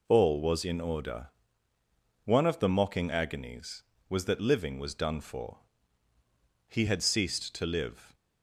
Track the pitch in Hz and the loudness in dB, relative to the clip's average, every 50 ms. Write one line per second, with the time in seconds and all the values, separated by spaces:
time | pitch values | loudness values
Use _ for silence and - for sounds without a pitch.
0 | _ _ 117 117 98 80 76 73 76 80 82 80 - 90 85 85 82 85 80 76 | _ _ 6 6 6 6 4 2 2 0 0 0 -2 -4 -4 -4 -4 -4 -4 -4
1 | 67 67 60 58 64 - _ _ _ _ _ _ _ _ _ _ _ _ _ _ | -6 -6 -8 -10 -12 -16 _ _ _ _ _ _ _ _ _ _ _ _ _ _
2 | _ _ _ _ _ - 110 135 156 170 156 - 104 95 92 98 101 95 - 98 | _ _ _ _ _ 4 4 4 4 2 2 2 2 2 4 4 2 2 2 -2
3 | 87 82 71 82 82 73 - 71 64 62 60 60 - - - - _ _ _ _ | -2 0 0 -2 -2 -2 -4 -10 -10 -12 -14 -14 -14 -14 -16 -16 _ _ _ _
4 | _ _ 92 95 90 - 95 - 101 120 147 117 87 73 67 67 69 71 - - | _ _ -4 -2 0 0 -2 0 2 0 2 2 0 -6 -6 -6 -8 -8 -4 -4
5 | 82 78 78 76 - - - 64 60 - - - _ _ _ _ _ _ _ _ | -2 -2 -2 -4 -8 -8 -10 -10 -10 -10 -14 -18 _ _ _ _ _ _ _ _
6 | _ _ _ _ _ _ _ _ _ _ _ _ _ _ - 117 110 101 101 85 | _ _ _ _ _ _ _ _ _ _ _ _ _ _ 0 0 2 2 2 0
7 | - - - 113 98 82 - - - - - - 92 85 85 85 69 58 57 - | 0 0 2 2 0 0 -2 -6 -8 -10 -6 -4 -4 -2 0 -2 -2 -4 -8 -14
8 | - - _ _ _ _ _ _ | -20 -20 _ _ _ _ _ _